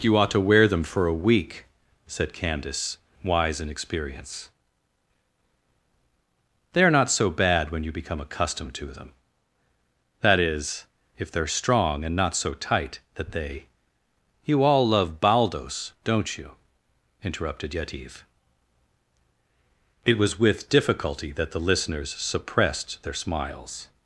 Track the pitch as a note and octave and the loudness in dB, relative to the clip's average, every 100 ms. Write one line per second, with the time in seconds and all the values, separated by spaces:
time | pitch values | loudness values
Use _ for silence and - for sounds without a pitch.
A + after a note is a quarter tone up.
0 | A2+ G#2+ G2+ G#2 F#2+ G#2+ A2 F2+ D#2 G2 | 6 4 6 4 6 8 8 4 0 0
1 | E2+ E2 G2 A#2 D#2+ - - _ _ _ | 0 2 4 2 2 -14 -20 _ _ _
2 | _ - D2+ - F2 D2+ C#2 - - - | _ -6 -6 -4 -4 -4 -6 -8 -8 -10
3 | _ _ F#2+ E2+ D#2+ D#2 D#2 - - E2+ | _ _ 0 2 2 -2 -8 -10 -6 -6
4 | C#2+ C#2 C2 - - _ _ _ _ _ | -6 -12 -14 -16 -16 _ _ _ _ _
5 | _ _ _ _ _ _ _ _ _ _ | _ _ _ _ _ _ _ _ _ _
6 | _ _ _ _ _ _ _ F3 F#3 D3 | _ _ _ _ _ _ _ 2 4 6
7 | B2 - G#2 D#2+ F#2 F2 D2+ D#2+ D#2 D#2+ | 4 2 0 2 4 4 0 -6 -6 -8
8 | - D#2+ D2 - E2+ - C#2 - C#2+ B1+ | -8 -10 -8 -4 -2 -2 -10 -12 -14 -14
9 | C2 _ _ _ _ _ _ _ _ _ | -20 _ _ _ _ _ _ _ _ _
10 | _ _ A2 F#2 E2+ D2+ D2 - - _ | _ _ 4 4 2 -2 -8 -10 -16 _
11 | _ - - E2+ D#2 - - A#2+ E2+ D2 | _ -12 -6 -4 -4 -2 2 2 2 -2
12 | D#2+ F2 F2+ - E2+ C#2 - A2 D2 - | -2 0 0 -2 -6 -8 -2 -2 -2 -12
13 | _ - D#2 E2+ D2 D2 - _ _ _ | _ -12 -8 -6 -6 -10 -16 _ _ _
14 | _ _ _ _ - D3 C#3 C#3 A#2+ G#2+ | _ _ _ _ -2 2 4 4 4 2
15 | E2+ D#2 G#2 A#2 A2 D#2 B1+ - - _ | 2 2 4 4 2 -2 -8 -10 -12 _
16 | - A2 F#2+ - C#2 - _ _ _ _ | -2 0 -2 -8 -14 -20 _ _ _ _
17 | _ _ F#2+ D#2 D#2 - D#2 E2 D#2 C#2 | _ _ -10 -6 -8 -6 -8 -8 -8 -12
18 | B1 - _ _ _ _ _ _ _ _ | -14 -20 _ _ _ _ _ _ _ _
19 | _ _ _ _ _ _ _ _ _ _ | _ _ _ _ _ _ _ _ _ _
20 | - A2 G#2 - A2 F#2+ - C#3+ - G#2 | 0 2 2 4 2 2 4 4 4 -2
21 | D2+ C#2+ D2 C#2+ D#2+ E2 E2+ F2+ - D#2 | -4 -6 -8 -6 -4 -2 0 0 0 -6
22 | C#2 - - - - - F#2 - - - | -8 -8 -6 -6 -2 0 0 -2 -12 -12
23 | - - - D#2+ C2+ B1+ B1+ - - _ | -10 -8 -6 -4 -6 -10 -16 -18 -18 _